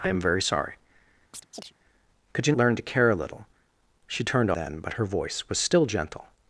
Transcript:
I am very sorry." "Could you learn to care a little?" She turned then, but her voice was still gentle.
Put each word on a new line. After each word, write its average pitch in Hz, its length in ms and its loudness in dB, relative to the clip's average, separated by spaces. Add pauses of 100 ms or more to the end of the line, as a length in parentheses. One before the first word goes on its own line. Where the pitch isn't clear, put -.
I 95 60 0
am 95 100 0
very 87 220 2
sorry." - 360 -2 (1500)
"Could - 160 -2
you 147 100 4
learn 120 200 4
to 110 60 -6
care 120 280 4
a 104 60 4
little?" - 320 -8 (580)
She - 160 -8
turned 117 300 2
then, 78 300 -4
but - 140 -8
her 113 100 -2
voice 87 440 -4
was - 80 -4
still 165 300 4
gentle. - 460 -6 (160)